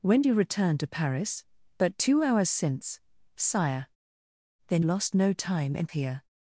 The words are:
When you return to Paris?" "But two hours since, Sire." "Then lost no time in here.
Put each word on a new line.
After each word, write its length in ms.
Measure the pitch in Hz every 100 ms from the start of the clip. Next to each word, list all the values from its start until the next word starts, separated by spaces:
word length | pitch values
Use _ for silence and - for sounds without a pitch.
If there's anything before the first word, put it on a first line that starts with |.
When 200 | 190 247
you 80 | 285
return 460 | 220 190 - 185 151
to 80 | 147
Paris?" 580 | - 147 131 208 - _ - - _
"But 220 | 180 -
two 240 | - 294
hours 260 | 294 226 180
since, 520 | - 156 131 - - _ - - -
Sire." 520 | - 214 156 131 135 _ _ _ _ _ _ _ _
"Then 140 | 170
lost 320 | 165 190 -
no 200 | 190 196
time 420 | 190 - 175 139 139
in 120 | 170
here. 340 | 151 135 135 _ _